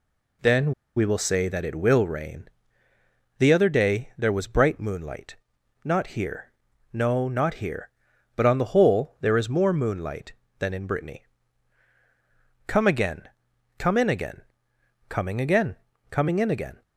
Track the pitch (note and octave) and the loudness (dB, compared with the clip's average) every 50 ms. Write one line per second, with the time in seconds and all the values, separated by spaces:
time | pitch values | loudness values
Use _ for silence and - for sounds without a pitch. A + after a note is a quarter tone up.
0 | _ _ _ _ _ _ _ _ - A#2 A#2+ B2+ C#3 D3+ C3+ _ _ _ _ A#2 | _ _ _ _ _ _ _ _ 2 4 4 4 2 0 -4 _ _ _ _ 0
1 | A2 G#2 G#2 - - - F#2+ F#2 F2+ F#2 F2+ F2 E2+ D#2 - D#2+ F2+ A2+ C3+ B2+ | 2 2 2 -2 0 0 0 0 0 0 -2 -4 -6 -6 -6 0 2 4 4 4
2 | G#2 E2+ D#2 D2+ D#2 D#2 E2 E2 - - _ _ _ _ _ _ _ _ _ _ | 4 0 -4 -8 -8 -10 -12 -16 -16 -20 _ _ _ _ _ _ _ _ _ _
3 | _ _ _ _ _ _ _ _ C3 C#3 D#3 F3 G3+ G3 D3 B2+ G#2 G2+ G2+ A2 | _ _ _ _ _ _ _ _ 4 4 6 4 4 2 4 2 2 2 2 -2
4 | C3 - _ - A#2 A2 G2+ G2 F#2+ - - A#2 C3 D#3 - - G#2+ G#2+ F#2+ F2 | -4 -10 _ -2 -2 -2 0 -2 -4 -2 2 4 4 4 2 -2 -6 -6 -6 -6
5 | D#2+ D2 C2 - - - - _ _ _ _ _ _ _ _ _ _ C#3 E3 F#3 | -8 -10 -12 -12 -14 -20 -20 _ _ _ _ _ _ _ _ _ _ -4 -4 -4
6 | - - - A#2 G2 D2+ - - - _ _ _ _ _ _ _ _ _ - A2+ | -4 -6 -6 -6 -6 -6 -6 -10 -16 _ _ _ _ _ _ _ _ _ -6 -2
7 | A#2 A#2+ B2 B2+ B2+ B2+ B2+ B2 C#3+ E3 - - G#2 E2+ D2 - - _ _ _ | -2 0 0 -2 -2 -4 -2 -2 -2 -2 -4 -6 -8 -8 -8 -8 -12 _ _ _
8 | _ _ _ _ _ _ _ - A#2 A#2+ B2+ C3 B2 - - G3 G3 B2+ G2 G#2 | _ _ _ _ _ _ _ 2 2 2 4 2 -2 2 4 6 6 6 6 2
9 | C#3 - _ _ - G#2+ A2 A#2 A2 A2 B2+ E3 F#3+ G3 F3+ D#3 B2+ A2+ G2+ F2+ | -2 -6 _ _ 0 0 2 2 0 -2 -2 0 0 0 0 0 -2 -2 -4 -6
10 | E2 D2+ C#2+ - - - - _ _ _ _ _ G2 F#2+ F#2 F#2+ G2 F#2+ G2+ - | -8 -10 -10 -12 -14 -18 -20 _ _ _ _ _ -6 -6 -4 -6 -4 -4 -6 -6
11 | - D#2 - - _ _ _ _ _ _ _ _ _ _ _ _ _ _ _ _ | -6 -12 -16 -18 _ _ _ _ _ _ _ _ _ _ _ _ _ _ _ _
12 | _ _ _ _ _ _ _ _ _ _ _ _ _ - - G#3 A3 G#3 D3+ A#2 | _ _ _ _ _ _ _ _ _ _ _ _ _ -2 0 2 2 2 2 2
13 | G#2 F2 D#2+ - - - _ _ _ _ _ _ _ _ _ _ - F3 F#3+ A#3+ | -2 -4 -4 -10 -18 -20 _ _ _ _ _ _ _ _ _ _ -2 0 2 2
14 | B3 G#3+ B2+ F2+ D2+ B1 - - _ _ _ _ _ _ _ _ _ _ _ _ | 0 0 -2 -2 -4 -10 -10 -16 _ _ _ _ _ _ _ _ _ _ _ _
15 | _ _ - - F#2+ F#2 G2 A#2 C3 C#3+ F3+ A3 G#3+ C3 F#2+ _ _ _ _ _ | _ _ -6 -4 -4 -4 -4 -4 -2 0 0 0 0 -2 -8 _ _ _ _ _
16 | _ _ - D3 D3 D#3+ E3+ F#3+ A3+ A3 D#3+ G2+ D#2 C2 - _ _ _ _ | _ _ -2 -2 0 0 0 0 0 -2 -2 -4 -6 -12 -12 _ _ _ _